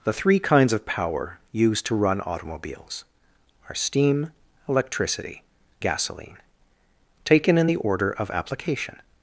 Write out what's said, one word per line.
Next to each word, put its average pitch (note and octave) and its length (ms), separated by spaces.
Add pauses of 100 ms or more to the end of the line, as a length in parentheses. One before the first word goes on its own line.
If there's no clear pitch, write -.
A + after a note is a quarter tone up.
The G#2+ 100
three G3 260
kinds C3+ 340
of A2 140
power E2 520 (120)
used A2 340
to A2+ 100
run G2 260
automobiles D#2+ 840 (640)
are - 60
steam, C#3+ 560 (360)
electricity, - 760 (380)
gasoline, - 560 (880)
taken D#3 320
in E3 100
the E3+ 120
order G2 340
of - 220
application. - 640 (260)